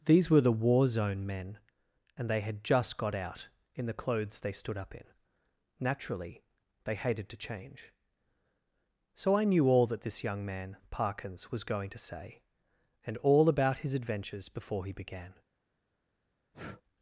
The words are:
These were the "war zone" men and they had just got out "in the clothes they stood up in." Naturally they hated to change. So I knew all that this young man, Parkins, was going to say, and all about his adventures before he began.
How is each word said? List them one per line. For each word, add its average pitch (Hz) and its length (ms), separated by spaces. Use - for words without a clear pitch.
These 160 260
were 151 100
the 123 100
"war 120 360
zone" 101 400
men 95 320
and 120 120
they 110 120
had 104 220
just - 340
got 104 160
out 92 360
"in 123 100
the 113 140
clothes 110 400
they 104 120
stood - 240
up 98 200
in." - 80
Naturally 117 640
they 110 100
hated 104 340
to - 160
change. - 480
So 196 220
I 214 80
knew 180 240
all 127 180
that 113 160
this - 220
young 101 200
man, 95 340
Parkins, 101 600
was 117 120
going 98 280
to - 80
say, - 420
and 110 120
all 143 300
about 135 380
his 135 80
adventures 107 560
before 101 360
he 98 80
began. 92 420